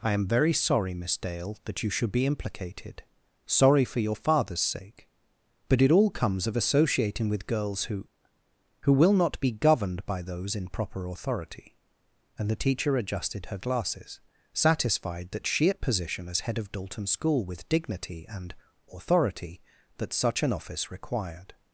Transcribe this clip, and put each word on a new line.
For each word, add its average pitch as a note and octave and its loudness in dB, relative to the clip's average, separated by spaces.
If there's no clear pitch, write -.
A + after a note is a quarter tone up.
I A2 2
am G2+ 2
very C3+ 4
sorry, F#2+ 0
Miss F2 -4
Dale, F2 -6
that - -4
you G#2+ 0
should A2 -2
be B2 2
implicated, - -6
sorry C3+ 6
for - -2
your G#2+ 0
father's D3+ 0
sake. - -6
But C3 6
it C3+ 8
all G3+ 8
comes F#2+ 0
of A2 -2
associating A#2 2
with G#2 -2
girls G#2 -2
who G2 -6
who C#3 8
will D#3+ 6
not F3+ 2
be C3 2
governed G#2+ 2
by F#2 -4
those F2+ -6
in F#2+ -4
proper F#2+ -4
authority," F2+ -6
and G#2 0
the - -2
teacher C3+ 2
adjusted G2+ -4
her G2 -8
glasses, - -4
satisfied F#2 0
that - -6
she - 2
at - 0
position F2+ -2
as F2 -4
head A2 -4
of G#2+ -8
Dalton G2 -8
School D3 0
with F2+ -8
dignity F#2+ -4
and F#2 -8
"authority" F2+ 0
that - -4
such - 0
an A#2 2
office - -6
required. F#2 -8